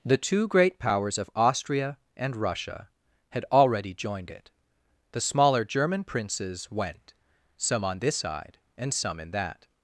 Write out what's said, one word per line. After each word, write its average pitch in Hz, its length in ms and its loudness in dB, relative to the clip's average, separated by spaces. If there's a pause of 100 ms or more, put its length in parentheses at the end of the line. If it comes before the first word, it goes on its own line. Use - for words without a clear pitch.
The 135 140 4
two 208 300 0
great 185 320 4
Powers 101 380 -2
of 101 180 -6
Austria 139 600 0 (200)
and 131 180 -6
Russia - 540 -6 (400)
had 120 220 -6
already 117 420 4
joined 95 380 -8
it; - 180 -18 (640)
the 120 80 -4
smaller 139 440 4
German 165 400 -2
princes 98 680 -6
went, 101 440 -6 (420)
some 110 280 0
on 95 140 -2
this 123 180 0
side - 440 -8 (200)
and 131 160 -4
some 90 260 -4
in 82 120 -12
that. 95 360 -4 (160)